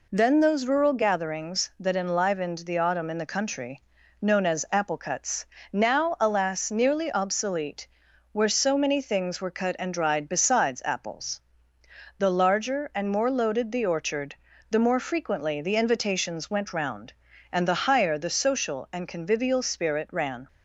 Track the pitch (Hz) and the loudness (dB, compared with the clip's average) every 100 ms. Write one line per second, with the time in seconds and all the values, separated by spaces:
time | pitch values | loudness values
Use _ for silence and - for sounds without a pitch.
0 | _ 196 233 302 311 302 247 277 294 254 | _ 2 6 6 6 4 2 4 4 4
1 | 214 175 160 156 156 185 - - 185 185 | 2 2 -2 -6 -6 -4 -6 -4 -2 0
2 | 180 175 185 196 180 170 170 170 170 180 | 0 2 2 0 -2 -6 -4 0 0 0
3 | 160 165 160 190 214 - 123 139 _ _ | -2 -6 -4 -4 -4 -6 -10 -12 _ _
4 | _ _ 202 208 185 160 - 196 202 160 | _ _ 2 4 2 0 0 -2 0 -6
5 | - 135 - - - - - 196 226 269 | -4 -6 -6 -8 -10 -20 -6 0 2 2
6 | 330 339 220 202 190 185 - 214 254 302 | 0 0 2 2 0 -2 -4 2 2 2
7 | 330 202 196 - 208 175 147 - - _ | -2 -2 -2 -2 -2 -2 -4 -10 -20 _
8 | _ _ _ 208 214 - 269 277 285 285 | _ _ _ 0 0 2 2 2 2 0
9 | - 196 180 175 185 - 185 175 185 170 | 0 -2 -2 -4 -6 -4 -4 -2 -4 0
10 | 156 151 147 175 - 247 151 127 - 127 | 0 0 -2 -2 2 4 2 -2 -6 -6
11 | 107 - - - _ _ _ _ _ - | -6 -10 -10 -10 _ _ _ _ _ -20
12 | - _ 196 180 185 208 226 277 294 202 | -20 _ 0 4 4 4 0 -4 -4 -4
13 | 202 202 240 262 226 214 226 247 208 160 | -2 0 0 2 0 0 -2 -2 0 0
14 | - 151 143 - _ - _ 220 233 254 | -2 -6 -6 -12 _ -20 _ 2 4 2
15 | - 330 - 147 151 147 156 214 226 226 | 0 -4 -2 -4 -2 -2 0 0 2 2
16 | 208 185 - 165 - 208 202 170 143 104 | 0 -2 -4 -6 -4 -4 -4 -4 -4 -6
17 | 117 _ _ - _ 180 180 175 - 269 | -14 _ _ -20 _ -2 0 0 2 4
18 | 180 151 170 - 269 262 - 135 - 180 | 4 0 -2 0 0 0 -4 -6 -8 -10
19 | 180 175 165 220 254 262 247 - 165 147 | -8 -8 -2 0 2 0 -2 -2 -2 -2
20 | 151 175 143 123 135 _ | -4 -4 -4 -6 -14 _